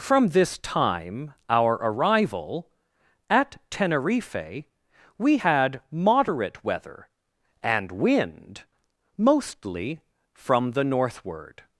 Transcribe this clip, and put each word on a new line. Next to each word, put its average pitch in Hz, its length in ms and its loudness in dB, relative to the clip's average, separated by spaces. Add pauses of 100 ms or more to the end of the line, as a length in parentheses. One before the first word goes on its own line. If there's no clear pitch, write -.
From 269 280 4
this 170 280 2
time 110 760 -4 (120)
our 117 280 4
arrival 120 960 -2 (580)
at 143 400 0
Tenerife 151 960 -4 (540)
we 285 180 4
had 135 460 2 (100)
moderate 175 720 0
weather 87 460 -6 (520)
and 104 300 -2
wind 101 720 -2 (540)
mostly 123 840 -2 (360)
from 123 380 0
the 139 120 0
northward. 120 760 -4 (180)